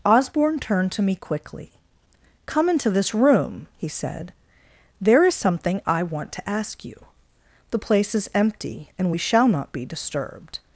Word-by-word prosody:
Osborne 300 +8 +4
turned 185 -6 0
to 210 - -2
me 195 -1 +2
quickly. 150 -4 -9 0.7
"Come 310 +3 +1
into 295 -9 +2
this 195 0 +1
room," 270 +6 +3
he - - -7
said. - - -7 0.7
"There 235 - +7
is 370 - +4
something 185 +1 -1
I 165 +1 +1
want 155 -4 -6
to - - -8
ask 215 +1 -5
you. - - -15 0.6
The 230 - -1
place 205 0 +1
is 210 - -1
empty, 205 -7 -1
and 185 -2 0
we 165 - -1
shall 230 +8 +4
not 145 -11 -1
be 125 -2 -6
disturbed." - - -7
205 Hz, 160 wpm, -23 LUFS, 185-240 Hz, 0.7 s, There